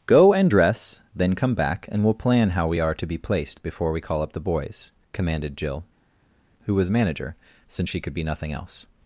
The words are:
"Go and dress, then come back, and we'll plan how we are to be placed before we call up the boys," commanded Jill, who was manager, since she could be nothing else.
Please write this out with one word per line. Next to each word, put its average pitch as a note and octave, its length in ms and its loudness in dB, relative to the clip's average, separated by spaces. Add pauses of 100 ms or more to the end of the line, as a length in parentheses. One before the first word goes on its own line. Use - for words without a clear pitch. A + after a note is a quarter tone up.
"Go F3+ 260 8
and F#3+ 160 4
dress, G2 540 2 (120)
then F#2 220 0
come B2+ 180 0
back, D2+ 380 -2
and G#2 120 0
we'll G#2+ 100 4
plan A#2+ 380 2
how F2 160 0
we E2+ 120 0
are D#2+ 160 0
to - 120 -6
be D#2+ 120 -6
placed - 440 -4
before D#2+ 300 -4
we D#2+ 80 -2
call D#2 220 -4
up D2+ 100 -6
the E2 80 -8
boys," D#2+ 520 -6 (200)
commanded D#2 440 -4
Jill, D2+ 280 -6 (800)
who G#2 100 -2
was F#2+ 160 2
manager, F#2+ 460 -2 (300)
since - 240 -4
she F2 140 -6
could D2 140 -10
be D#2+ 80 -4
nothing D#2 300 -6
else. - 340 -12 (180)